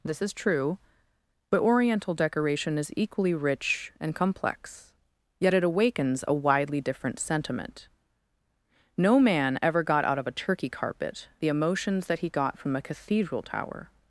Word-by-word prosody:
This 155 +1 -6
is 200 0 -2
true; 165 - 0 0.7
but - - +4
Oriental 225 -5 +3
decoration 155 -1 0
is 150 0 -4
equally 200 -4 0
rich 145 -4 -1
and 155 0 -5
complex, 185 +1 -3 0.5
yet 185 -1 +4
it 190 -1 +5
awakens 170 - +2
a 140 - +3
widely 145 0 +2
different 130 -2 -5
sentiment. 150 -5 -4 1.1
No 205 +9 +6
man 145 - +4
ever 165 +1 +3
got 150 -2 +2
out 140 - +1
of 135 -2 -4
a - - -2
Turkey 160 +2 -3
carpet - - -6
the 155 - +1
emotions 180 +5 0
that 170 -1 -1
he 175 0 -3
got 140 -4 -1
from 140 -1 -3
a 135 - -3
cathedral 200 +5 -3
tower. - - -8
160 Hz, 155 wpm, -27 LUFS, 145-190 Hz, 1.1 s, No